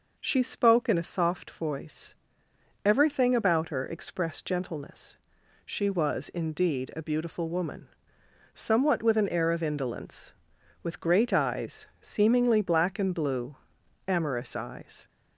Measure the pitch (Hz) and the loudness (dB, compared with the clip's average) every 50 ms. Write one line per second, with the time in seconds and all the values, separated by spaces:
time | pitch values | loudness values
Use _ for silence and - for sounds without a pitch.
0 | _ _ _ _ - - - 262 247 - - _ - 233 226 240 - - 190 170 | _ _ _ _ -8 -2 0 0 -2 -2 -2 _ 6 6 6 6 4 0 0 0
1 | 170 - - - 175 170 185 - - - - - 175 151 143 139 147 151 - - | -2 -4 -2 0 0 0 0 -4 -12 -18 -10 -6 -4 -4 -4 -6 -8 -12 -16 -16
2 | - - - _ _ _ _ _ _ _ _ _ _ _ _ _ _ 202 214 247 | -18 -18 -18 _ _ _ _ _ _ _ _ _ _ _ _ _ _ 2 4 4
3 | 294 302 - - 247 247 254 233 208 190 170 160 165 - 156 131 135 - - - | 4 2 4 2 2 4 4 4 4 4 2 2 0 -2 -4 -4 -4 -4 -8 -10
4 | - - _ - 170 160 - - - - 185 175 156 - 170 147 139 - - - | -10 -10 _ -4 -4 -2 -4 -8 -6 -4 -4 -4 -2 -4 -6 -8 -8 -10 -14 -18
5 | - - - _ _ _ _ _ _ _ _ _ _ - - - 202 202 190 180 | -20 -20 -20 _ _ _ _ _ _ _ _ _ _ -12 -6 -2 -2 0 0 0
6 | 151 147 - 117 147 - - 175 165 160 151 - 180 175 143 127 127 - - 160 | 0 0 0 -4 -6 -6 -4 -4 -2 -2 0 0 0 0 0 -2 -4 -6 -8 -10
7 | 147 - 151 156 160 165 - - 170 160 170 180 175 151 131 131 139 _ _ _ | -4 -2 -2 -2 -2 -4 -4 -4 -4 -2 -2 -2 -2 -4 -6 -10 -14 _ _ _
8 | _ _ _ _ _ _ _ _ - _ _ - - - 220 233 269 302 240 - | _ _ _ _ _ _ _ _ -20 _ _ -16 -2 0 2 2 4 2 2 2
9 | - 226 208 220 208 - - 170 165 165 165 160 165 151 151 139 135 123 107 - | 2 2 4 4 2 2 2 2 2 2 2 2 0 -2 0 0 -2 -2 -2 -6
10 | - - - - - - _ _ _ _ _ _ _ - _ _ - 170 - - | -8 -10 -12 -14 -16 -16 _ _ _ _ _ _ _ -20 _ _ -8 -8 -8 -2
11 | - 165 175 196 247 - 196 156 139 127 - - 120 - - - - - _ _ | 0 4 4 4 4 4 2 2 2 0 -2 -4 -6 -6 -8 -14 -16 -18 _ _
12 | - - - - 208 220 240 247 247 247 226 214 185 - 170 160 165 190 185 - | -20 -8 2 4 4 6 6 4 4 4 4 2 2 2 2 2 2 2 0 -2
13 | 196 190 175 170 151 143 135 123 120 135 143 - _ _ _ _ _ _ _ _ | -2 0 0 0 0 0 0 -2 -4 -6 -10 -16 _ _ _ _ _ _ _ _
14 | _ - 185 175 165 147 131 120 120 - - 113 117 123 123 123 - - - - | _ -2 0 0 0 0 -2 -2 -4 -4 -6 -6 -6 -6 -10 -14 -14 -16 -20 -20
15 | - _ _ _ _ _ _ | -20 _ _ _ _ _ _